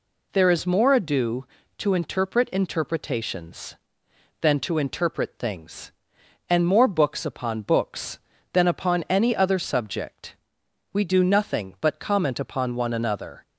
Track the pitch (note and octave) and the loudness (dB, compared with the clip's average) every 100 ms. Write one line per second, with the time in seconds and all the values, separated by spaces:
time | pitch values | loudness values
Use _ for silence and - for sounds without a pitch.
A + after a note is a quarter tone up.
0 | _ _ _ G3 F#3 E3+ F3+ F3+ B3+ C4+ | _ _ _ 2 4 4 2 2 4 2
1 | D#3 C#3+ A#2 B2 - _ _ - G#3 F#3 | 2 0 2 -2 -8 _ _ -4 0 0
2 | E3+ - F#3+ A#3 B3 F#3+ F#3+ E3+ D3+ D#3+ | 0 -2 0 0 0 -2 -2 -2 -2 -4
3 | - B2 - F2+ E2 - - - _ _ | -2 -4 -4 -10 -12 -14 -16 -18 _ _
4 | _ _ _ _ D#3 D3 - D#3+ C#3 - | _ _ _ _ 0 2 0 -2 -2 -2
5 | E3+ - B2 _ A#2 F2+ D#2 - - _ | -4 -2 -6 _ -6 -6 -12 -18 -20 _
6 | _ _ _ _ _ F3 F3 G3+ B3 D#3+ | _ _ _ _ _ 0 4 4 4 4
7 | D3 - D3 - A#2+ A2 G#2 D3 - - | 0 0 -8 -6 -4 -4 0 0 0 -10
8 | - - _ _ _ F#3 F3+ E3 F#3 F3 | -12 -14 _ _ _ 2 2 0 -2 -2
9 | - F#3+ A#3+ - F#3 F#3+ - C3 G#2+ G#2+ | 0 0 2 2 0 0 0 -4 -2 -6
10 | D2+ _ - _ _ _ _ _ _ G3+ | -8 _ -20 _ _ _ _ _ _ -4
11 | F3 F#3 F3+ G3+ - B2 F#2+ - D#3 - | 2 2 4 2 0 -4 -4 -2 -2 -2
12 | - G3+ D3+ B2+ C3+ C3+ B2+ A#2+ A#2+ A#2 | -2 0 0 -4 -6 -4 -2 -2 -2 -2
13 | A#2 G#2 F2 C#2+ _ | -2 -4 -6 -14 _